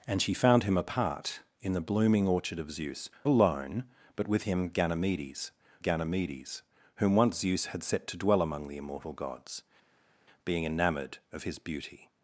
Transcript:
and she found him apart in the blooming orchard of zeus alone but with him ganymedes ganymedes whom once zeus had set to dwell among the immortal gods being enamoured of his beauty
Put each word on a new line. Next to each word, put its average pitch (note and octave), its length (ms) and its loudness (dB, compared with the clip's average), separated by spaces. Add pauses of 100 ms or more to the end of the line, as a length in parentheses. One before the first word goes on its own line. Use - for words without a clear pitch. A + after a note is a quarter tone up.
and G2 140 0
she G2 120 -2
found A#2+ 300 6
him G2 140 2
apart F2 640 -2 (200)
in F#2+ 120 -2
the F2+ 80 0
blooming G#2 460 4
orchard F2+ 320 0
of D2+ 120 -8
zeus D2+ 380 -8 (180)
alone F#2+ 580 4 (300)
but G2+ 120 -4
with G#2 160 0
him F2+ 260 0
ganymedes E2 800 -2 (260)
ganymedes E2 840 -2 (340)
whom G2+ 200 4
once A2+ 220 4
zeus F#2 280 0
had - 160 -8
set - 260 -2
to - 80 -10
dwell G2 260 4
among D2 260 -4
the C#2+ 80 -10
immortal C#2+ 360 -10
gods C2+ 500 -10 (840)
being E2+ 200 -2
enamoured D#2+ 520 0 (140)
of D#2 120 -10
his D#2 160 -8
beauty - 520 -12 (140)